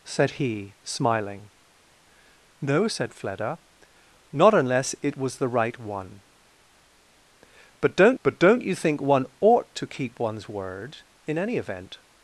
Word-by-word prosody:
said 140 -3 0
he 110 -9 -6
smiling. 105 -3 -3 1.1
"No," 150 +9 +1
said 220 - -4
Fleda, - - -7 0.7
"not 185 +9 +7
unless 130 -6 +2
it 145 0 -3
was 130 -1 -5
the 135 - -1
right 120 -1 -1
one." 100 -3 -11 1.6
"But - - 0
don't 235 +9 +7
but - - 0
don't 220 +9 +6
you 185 - -2
think 155 -4 -1
one 140 -1 +2
ought 225 +4 +4
to - - -6
keep 125 -5 -9
one's 110 -3 -5
word, 100 - -10 0.3
in 155 +1 -3
any 215 +5 -2
event?" 95 -2 -8
130 Hz, 135 wpm, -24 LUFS, 105-155 Hz, 1.6 s, not